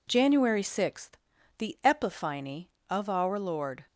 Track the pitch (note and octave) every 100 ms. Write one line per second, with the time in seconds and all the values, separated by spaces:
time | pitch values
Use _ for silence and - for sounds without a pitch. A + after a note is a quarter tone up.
0 | - A#3+ C4+ C#4+ B3 G#3+ G3 - E3+ -
1 | - - _ _ _ - A3 - C4 D4
2 | G#3 - D#3+ C#3+ C#3 C#3+ F3+ _ _ F#3+
3 | G3+ F#3 F#3 G3+ F#3+ D#3+ C#3 B2+ -